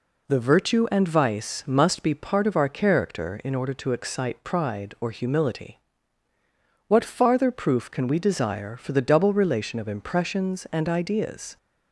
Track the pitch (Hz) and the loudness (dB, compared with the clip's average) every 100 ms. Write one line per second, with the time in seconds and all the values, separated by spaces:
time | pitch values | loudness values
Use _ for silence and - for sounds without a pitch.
0 | _ _ - 139 117 165 - 233 226 196 | _ _ -2 0 4 4 4 0 2 2
1 | 180 156 131 104 - - - 131 170 - | 2 2 2 -2 -6 -10 -2 2 4 2
2 | 160 143 - 202 208 180 139 - 208 156 | -2 -4 -2 0 2 0 0 0 2 2
3 | 87 - 82 104 135 135 131 135 135 120 | 0 -6 -8 -6 -4 -4 -4 -4 -4 -4
4 | - - 127 - - 180 143 104 101 - | -4 -6 -6 -6 -4 -2 -2 -6 -10 -8
5 | 117 - 123 147 143 - - - _ _ | -8 -4 -2 0 0 -4 -14 -20 _ _
6 | _ _ _ _ _ _ _ _ _ 190 | _ _ _ _ _ _ _ _ _ 2
7 | - - 233 254 262 247 - 123 - - | 2 2 4 4 2 0 0 0 0 -4
8 | 127 160 202 180 113 101 101 117 - 135 | -2 0 0 0 -2 -2 -8 -10 -2 0
9 | 127 151 202 202 190 113 - 117 107 104 | 4 4 4 2 0 0 -4 -6 -6 -8
10 | - 175 175 196 190 185 - 165 160 170 | -2 -2 -2 -4 -4 -6 -4 -4 -2 -2
11 | 175 214 175 - - - _ _ _ | -2 -2 -4 -8 -16 -18 _ _ _